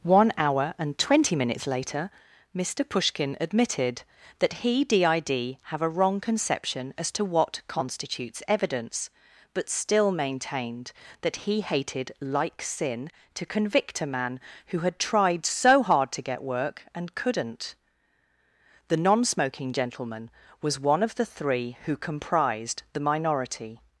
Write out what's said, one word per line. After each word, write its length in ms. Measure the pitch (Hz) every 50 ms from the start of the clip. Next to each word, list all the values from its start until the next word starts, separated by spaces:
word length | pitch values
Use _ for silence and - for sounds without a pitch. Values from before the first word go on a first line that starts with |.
| -
One 300 | 170 185 196 220 226 -
hour 380 | - 156 147 139 139 139 156 - -
and 180 | 160 147 143
twenty 380 | - - - 269 311 294 - 180
minutes 320 | 143 127 120 - - -
later 420 | 139 131 127 131 - - 143 165 202 _ - - _ - _ _ _ _
Mister 280 | 180 180 - - - 277
Pushkin 540 | _ - 196 170 - - - 147 139 139 -
admitted 600 | 165 165 - 220 247 - - - 131 123 120 - - _ _ _ - - - _
that 260 | - - - - -
he 180 | 240 240 262 285
DID 760 | - 226 190 175 165 160 165 151 - 135 123 120 123 131 _ _
have 180 | - 160 147 160
a 60 | 165
wrong 300 | 160 175 190 190 196 202
conception 760 | - - 226 220 - - 143 - - - - 135 127 135 -
as 140 | - 170 -
to 140 | - - 208
what 360 | 190 170 165 156 - - - _
constitutes 760 | - - 160 131 127 - - - - - - 123 113 - - -
evidence, 640 | - 208 202 - - 135 123 113 120 - - - - _ _ _ _ _ - - _ _
but 160 | 190 - -
still 420 | - - - - 208 214 208 202
maintained 800 | 185 165 143 135 135 131 - - 143 131 120 117 117 120 123 - - - - - - _
that 240 | - 165 - - -
he 160 | 202 208 214
hated 520 | 185 - 165 139 135 - - 135 127 - - _
like 440 | 143 135 135 143 156 165 _ - -
sin 480 | - - - 175 135 117 117 131 165 _ _ _ _ _
to 100 | - 180
convict 560 | _ - 214 214 208 - - - - - -
a 60 | 165
man 320 | 143 131 127 127 123 127 127 - - - - _
who 120 | - - 170
had 180 | 160 185 180
tried 480 | _ - - - 214 196 180 175 170 -
so 380 | - - - - 254 269 277 233
hard 280 | 180 170 139 135 - -
to 100 | - 123
get 180 | - 127 -
work 400 | - 131 127 123 131 - - - - - -
and 180 | 175 175 170 _
couldn't. 640 | - - 254 233 185 131 117 113 _ - - - _ _ _ _ _ _ _ _ _ _ _ _ _ _ _ _ _ _ _ _ _ _
The 100 | _ 170
non 260 | 160 170 190 208 233 240
smoking 480 | - - - 147 135 - - 139 131
gentleman 600 | 120 135 127 123 - - 127 117 113 110 113 117 _ - - - - _ -
was 160 | 151 139 135
one 240 | 135 143 147 170 214
of 100 | 226 -
the 140 | - 233
three 500 | - - - 151 143 127 123 120 120 120 - -
who 100 | - 147
comprised 840 | - - - 151 147 - - 180 160 147 127 110 110 113 120 - - - _ _
the 60 | 147
minority. 840 | 147 147 147 156 160 160 151 135 127 - - - 120 110 113 117 _ _ _ _